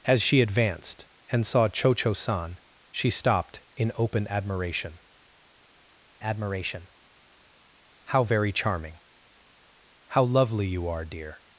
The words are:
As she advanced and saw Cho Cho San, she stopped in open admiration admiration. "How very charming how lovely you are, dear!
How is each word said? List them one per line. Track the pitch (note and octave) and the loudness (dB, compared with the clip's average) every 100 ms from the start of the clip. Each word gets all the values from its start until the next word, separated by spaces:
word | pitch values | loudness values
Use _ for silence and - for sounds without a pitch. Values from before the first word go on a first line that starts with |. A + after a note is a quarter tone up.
As | - C3 | 4 4
she | - C#3 | 4 4
advanced | A2+ G2+ A2 E2+ - - - - - | 4 2 0 -2 -6 -8 -12 -20 -2
and | A#2+ | 0
saw | A2+ B2+ A2 | 2 2 2
Cho | - C3+ | 2 2
Cho | A#2+ A#2 | 2 0
San, | G2+ - G2 E2+ F2+ _ _ _ | 0 -2 -2 -6 -12 _ _ _
she | - B2+ | -4 0
stopped | - C3 G2 - - _ | 2 2 2 0 -14 _
in | - A2+ | -4 -4
open | - A#2 A2 G#2 | 0 -2 -2 -2
admiration | G2+ G2 F#2+ F2+ - E2 E2 _ _ _ _ _ _ _ _ _ _ _ _ | -4 -4 -4 -4 -4 -8 -14 _ _ _ _ _ _ _ _ _ _ _ _
admiration. | A2 G#2+ G#2 F#2+ F#2+ F#2 F2+ _ _ _ _ _ _ _ _ _ _ _ - | -8 -6 -6 -6 -6 -10 -16 _ _ _ _ _ _ _ _ _ _ _ -2
"How | C3+ | 0
very | A2+ A2 G#2 | 2 2 2
charming | F#2+ A2 F2+ D#2 D#2+ _ _ _ _ _ _ _ _ _ _ _ | 0 -2 -2 -6 -16 _ _ _ _ _ _ _ _ _ _ _
how | C#3+ | 2
lovely | B2+ C3 B2+ A2 G2 | 4 4 2 0 -2
you | F2+ E2+ | -2 -4
are, | E2 D#2+ | -4 -6
dear! | E2 D#2 - _ | -10 -12 -16 _